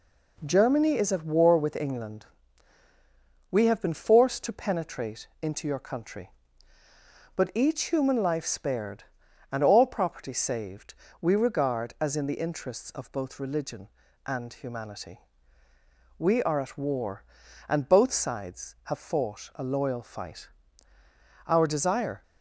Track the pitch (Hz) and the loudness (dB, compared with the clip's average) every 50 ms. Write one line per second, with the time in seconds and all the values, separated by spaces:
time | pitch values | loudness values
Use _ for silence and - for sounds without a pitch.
0 | _ _ _ _ _ _ _ - 160 143 175 190 214 247 277 302 302 311 302 - | _ _ _ _ _ _ _ -14 -6 2 4 4 4 4 4 2 2 2 2 0
1 | 208 - 196 170 156 160 151 160 170 170 170 160 147 147 - - 151 139 135 120 | 0 0 -2 -4 -4 -2 2 6 6 6 6 6 2 -2 -4 -4 -4 -4 -4 -6
2 | 113 107 107 107 - - _ _ _ _ _ _ _ _ _ _ _ _ _ _ | -6 -8 -10 -14 -16 -20 _ _ _ _ _ _ _ _ _ _ _ _ _ _
3 | _ _ _ _ _ _ _ _ _ _ - 202 233 226 226 208 - 165 156 - | _ _ _ _ _ _ _ _ _ _ 2 4 4 4 2 2 0 -4 -4 -4
4 | - - 220 233 254 247 - - - - 208 - - 220 180 170 160 - - - | 4 6 8 8 8 6 2 -6 -8 -8 -10 -4 -2 -2 -2 -2 -4 -6 -6 -6
5 | 120 110 110 - - _ _ _ - 156 151 - - 147 139 131 - - 135 120 | -6 -6 -6 -12 -18 _ _ _ -4 -4 -4 -2 -4 -4 -4 -4 -6 -8 -8 -8
6 | 110 - - 92 90 - - _ _ _ _ _ - _ - _ _ _ _ - | -8 -12 -14 -14 -14 -14 -20 _ _ _ _ _ -20 _ -20 _ _ _ _ -20
7 | - - - - - - - - 185 - - 220 254 302 311 - - - - 320 | -20 -20 -20 -20 -20 -10 -2 0 0 0 2 2 2 2 2 -2 -2 0 0 2
8 | 277 269 262 240 202 175 165 165 - - - - - 147 131 117 107 101 101 - | 2 2 2 2 2 0 0 -2 -2 -4 -6 -4 -2 -2 -2 -2 -4 -6 -8 -12
9 | - - _ _ _ _ _ _ - _ - 139 143 143 190 226 262 254 - - | -16 -20 _ _ _ _ _ _ -12 _ -2 2 4 6 8 6 6 4 2 -2
10 | 190 170 - - - 143 123 - - - 123 117 107 92 95 104 - - - _ | -2 -2 -4 -8 -12 -8 -6 -6 -4 -4 -4 -4 -6 -8 -12 -14 -18 -20 -20 _
11 | - - - _ - 165 196 208 226 247 214 165 139 131 120 113 117 120 - - | -20 -20 -16 _ 0 2 2 4 2 2 2 2 0 2 0 -2 -4 -6 -4 -2
12 | 156 147 139 151 143 139 143 - 165 170 160 - - 135 117 - - - - 135 | -2 0 0 -2 -2 -2 -2 -2 -4 -4 -4 -6 -8 -10 -10 -10 -14 -12 -12 -12
13 | 127 - - 135 135 131 - - 139 131 139 151 135 - 123 101 98 - _ _ | -12 -6 -6 -6 -6 -6 -6 -8 -8 -4 -4 -4 -4 -4 -12 -14 -14 -18 _ _
14 | _ _ _ _ _ - 135 123 120 120 - - - 131 120 117 110 107 104 - | _ _ _ _ _ -6 -6 -6 -6 -10 -12 -12 -10 -8 -8 -8 -8 -10 -12 -12
15 | - 92 - - _ _ _ _ _ _ _ _ _ _ _ _ _ _ _ _ | -14 -14 -16 -20 _ _ _ _ _ _ _ _ _ _ _ _ _ _ _ _
16 | _ _ - - 160 180 220 247 - - 156 143 135 - - - 139 143 143 127 | _ _ -12 -2 0 2 2 2 2 0 0 0 -2 -4 -6 -4 -2 -2 -2 -2
17 | 117 101 98 - - _ - - - - - - - - 147 147 131 - 180 196 | -2 -4 -6 -8 -14 _ -20 -20 -20 -20 -20 -20 -4 -2 -2 -2 4 6 6 6
18 | 247 262 - - - 147 120 107 101 90 - - - - - _ _ - 147 - | 6 4 0 -4 -4 -4 -4 -6 -8 -12 -12 -14 -16 -18 -18 _ _ -8 -8 -8
19 | - - - 151 127 107 104 - - - _ - 139 127 135 139 139 135 127 120 | -6 -4 -2 -2 -2 -2 -6 -12 -18 -18 _ -8 -6 -4 -2 0 0 -2 -2 -6
20 | 110 - - - 92 85 - - - - - _ _ _ _ - _ _ _ - | -8 -12 -12 -10 -10 -10 -12 -16 -20 -20 -20 _ _ _ _ -20 _ _ _ -20
21 | _ _ _ _ _ _ _ - - - 165 165 165 151 151 143 160 180 196 240 | _ _ _ _ _ _ _ -20 -4 2 4 4 4 4 2 0 0 0 0 0
22 | 226 135 98 - _ _ _ _ | -2 -4 -6 -8 _ _ _ _